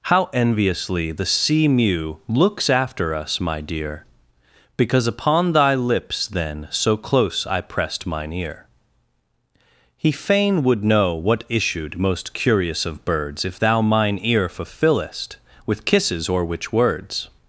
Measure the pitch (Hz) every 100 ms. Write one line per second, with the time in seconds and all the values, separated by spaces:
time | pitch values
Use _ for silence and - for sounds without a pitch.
0 | - 180 180 123 120 107 98 87 - 90
1 | 82 78 - - - 156 156 127 110 87
2 | 80 76 - 117 196 208 - 131 131 -
3 | 82 78 78 - 87 78 76 80 76 76
4 | - _ _ _ _ _ _ - 117 131
5 | 117 113 - 160 180 156 139 135 123 107
6 | - - - 92 78 76 76 - 113 107
7 | - 135 104 - - 92 - - 80 -
8 | - 78 78 87 82 - _ _ _ _
9 | _ _ _ _ _ _ _ _ _ _
10 | 160 - - 202 202 190 127 113 107 107
11 | 92 82 90 117 - 113 - 85 78 85
12 | 95 90 - - 131 107 87 78 85 76
13 | - 80 73 73 92 - 110 113 110 110
14 | 104 101 113 113 90 - 85 - 160 123
15 | 78 - - - _ - - 104 - 202
16 | - 85 80 92 85 85 - 110 120 78
17 | - - - _